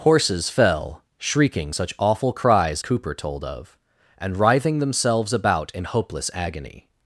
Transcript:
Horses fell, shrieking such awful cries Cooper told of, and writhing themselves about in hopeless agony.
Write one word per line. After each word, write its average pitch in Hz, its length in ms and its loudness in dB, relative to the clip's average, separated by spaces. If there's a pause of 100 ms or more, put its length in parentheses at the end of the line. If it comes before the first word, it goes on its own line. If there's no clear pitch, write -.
Horses 131 480 2
fell, 90 540 0 (160)
shrieking 92 560 0
such - 260 -4
awful 110 320 2
cries 92 540 2
Cooper 120 380 -4
told 71 280 -8
of, - 320 -12 (400)
and 92 200 -4
writhing 131 420 4
themselves 120 560 0
about 98 400 0
in 90 120 -8
hopeless 85 500 -4
agony. 78 500 -8 (200)